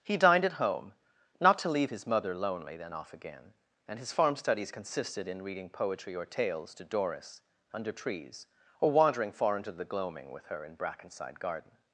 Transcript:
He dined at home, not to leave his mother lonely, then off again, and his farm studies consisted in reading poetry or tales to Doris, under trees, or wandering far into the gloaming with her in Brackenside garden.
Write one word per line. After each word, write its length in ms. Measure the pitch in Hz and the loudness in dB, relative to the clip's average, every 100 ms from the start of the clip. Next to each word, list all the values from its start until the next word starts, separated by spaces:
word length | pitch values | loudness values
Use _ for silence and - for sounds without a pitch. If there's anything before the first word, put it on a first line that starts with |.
He 140 | - 202 | -2 6
dined 280 | 185 175 | 8 8
at 80 | 185 | 4
home, 400 | 156 113 87 - - _ _ _ _ | 2 0 0 -6 -20 _ _ _ _
not 200 | 185 196 | 6 8
to 100 | 180 | 2
leave 220 | 147 139 | 2 2
his 180 | 107 - | -2 0
mother 280 | 110 98 | 0 2
lonely, 420 | 90 98 90 76 82 | -2 -2 -2 -6 -10
then 180 | 85 | -10
off 200 | 80 78 | -10 -10
again, 400 | 80 82 69 64 _ _ _ - | -14 -14 -14 -20 _ _ _ -12
and 100 | 110 | -10
his 140 | 123 | -4
farm 240 | - 156 143 | 2 2 2
studies 360 | - 107 98 | -2 -2 -2
consisted 580 | 110 104 - 117 - 92 | -10 -8 -6 -6 -6 -6
in 140 | 92 | -6
reading 260 | 98 95 90 | -8 -8 -10
poetry 460 | - 104 95 - | -4 -2 -2 -6
or 100 | 90 | -8
tales 500 | 85 - 110 80 82 | -6 -2 -2 -2 -8
to 100 | - | -16
Doris, 560 | 87 107 92 73 - - _ _ _ | -4 0 0 -4 -12 -20 _ _ _
under 200 | 110 110 | -8 -8
trees, 540 | 107 135 90 69 - - _ _ _ | -6 -6 -6 -10 -16 -20 _ _ _
or 100 | 151 | 4
wandering 420 | 147 156 123 104 | 6 6 4 -4
far 240 | - 110 101 | 0 0 0
into 160 | 101 | -4
the 120 | 85 | -8
gloaming 460 | 90 101 92 78 65 | -6 -4 -4 -6 -12
with 160 | 71 - | -14 -10
her 180 | 85 | -10
in 120 | 78 82 | -10 -6
Brackenside 600 | 85 - 87 - 64 71 | -6 -6 -18 -12 -12 -6
garden. 320 | 92 80 - _ _ | -6 -6 -10 _ _